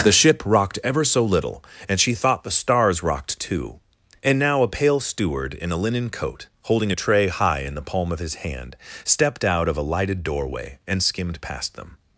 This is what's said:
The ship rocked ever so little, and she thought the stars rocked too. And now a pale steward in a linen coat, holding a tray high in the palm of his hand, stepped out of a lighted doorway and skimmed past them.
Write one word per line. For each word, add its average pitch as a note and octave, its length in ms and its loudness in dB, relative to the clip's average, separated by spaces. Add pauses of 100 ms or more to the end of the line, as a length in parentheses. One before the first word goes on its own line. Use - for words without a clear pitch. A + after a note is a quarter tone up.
The G#2+ 80 6
ship D3+ 360 4
rocked G2+ 360 2
ever C3+ 200 0
so B2+ 200 2
little, D#2+ 400 0 (240)
and F#2+ 120 0
she A#2+ 160 2
thought B2+ 280 0
the G#2 80 -8
stars A2 520 2
rocked D2 360 -4
too. B1 400 -6 (440)
And C3+ 160 2
now C#3+ 240 2
a A#2 40 4
pale C#3+ 320 2
steward C#2 540 -2
in F2 180 -6
a E2 60 0
linen A#2 320 -2
coat, - 380 -8 (160)
holding G#2+ 280 2
a F#2+ 40 0
tray G#2 340 2
high E2+ 340 2
in C#2 140 -6
the C#2+ 80 -6
palm F2 300 -2
of E2 80 -4
his E2 160 -6 (100)
hand, B1+ 300 -8 (260)
stepped - 420 0
out E2+ 220 2
of D2+ 100 0
a D2 120 -2
lighted F#2+ 340 -2
doorway C2 640 -4
and F#2+ 160 -2
skimmed F2 380 -4
past - 340 -10
them. - 240 -16 (180)